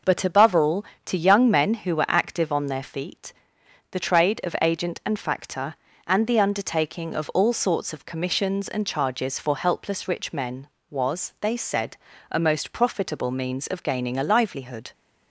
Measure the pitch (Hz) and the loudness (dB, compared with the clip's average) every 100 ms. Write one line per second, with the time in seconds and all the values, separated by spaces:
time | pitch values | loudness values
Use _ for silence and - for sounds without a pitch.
0 | - 175 185 202 220 180 151 180 - - | 2 2 4 8 8 8 4 0 -6 -18
1 | - 180 170 214 254 160 160 220 185 156 | -4 2 6 6 6 4 2 0 0 0
2 | - 165 - - 151 147 143 135 131 139 | 2 0 0 -2 0 0 -2 -4 -6 -8
3 | 156 - - _ _ _ _ _ _ 185 | -10 -12 -20 _ _ _ _ _ _ -6
4 | - 175 180 214 175 - 165 165 175 - | 2 4 4 0 -4 0 0 0 -4 -6
5 | - 214 - - - 135 139 - _ _ | -4 -4 -2 -6 -6 -8 -8 -10 _ _
6 | - 190 220 233 202 196 - 160 156 - | -2 0 2 2 2 0 -2 -2 -2 -4
7 | 165 - 151 175 220 233 202 165 - 151 | -6 -6 -2 2 2 2 0 0 -2 -12
8 | - 160 175 - 190 196 196 - 202 160 | -8 -6 -4 -2 -2 -2 -4 -6 -4 -2
9 | 135 131 131 - - 139 180 180 - 196 | -2 -2 -6 -4 -2 0 0 0 -4 -6
10 | - 175 - 151 123 127 139 _ _ 143 | -4 -4 -4 -6 -6 -8 -14 _ _ -2
11 | 127 170 - _ 208 240 - 123 113 - | -2 -2 -8 _ -4 -2 -2 -4 -4 -10
12 | - - - 160 165 151 - - 240 - | -20 -20 -6 0 0 0 -4 -2 0 0
13 | 196 143 123 131 127 127 - 185 - 127 | -6 -4 -4 -2 -4 -4 -4 -4 -4 -2
14 | 123 127 147 226 220 - 123 117 - _ | -2 -2 2 2 0 -6 -10 -12 -14 _
15 | _ _ _ | _ _ _